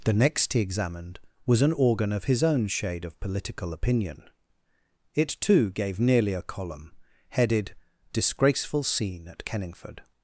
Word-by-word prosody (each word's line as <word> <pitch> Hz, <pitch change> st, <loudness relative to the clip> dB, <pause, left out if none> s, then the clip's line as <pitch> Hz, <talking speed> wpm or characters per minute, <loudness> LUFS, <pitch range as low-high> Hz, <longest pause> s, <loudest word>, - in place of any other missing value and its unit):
The 110 Hz, -, +2 dB
next 140 Hz, +10 st, +3 dB
he 125 Hz, -, +3 dB
examined 90 Hz, -3 st, -4 dB, 0.3 s
was 120 Hz, -2 st, +4 dB
an 150 Hz, +3 st, +5 dB
organ 115 Hz, -7 st, +2 dB
of 105 Hz, -1 st, -3 dB
his 130 Hz, -1 st, +2 dB
own 145 Hz, -9 st, +3 dB
shade 90 Hz, -3 st, -3 dB
of 85 Hz, -1 st, -12 dB
political 95 Hz, -3 st, -6 dB
opinion. 105 Hz, -1 st, -2 dB, 0.8 s
It 150 Hz, -1 st, 0 dB
too, 180 Hz, -, +5 dB
gave 100 Hz, 0 st, -4 dB
nearly 120 Hz, -4 st, +4 dB
a 90 Hz, -, -4 dB
column, 85 Hz, -5 st, -10 dB, 0.4 s
headed 115 Hz, -4 st, +1 dB, 0.4 s
'Disgraceful 140 Hz, +1 st, +2 dB
Scene 90 Hz, -9 st, -2 dB
at 85 Hz, -, -14 dB
Kenningford'. 95 Hz, -5 st, -8 dB
105 Hz, 145 wpm, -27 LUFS, 90-125 Hz, 0.8 s, an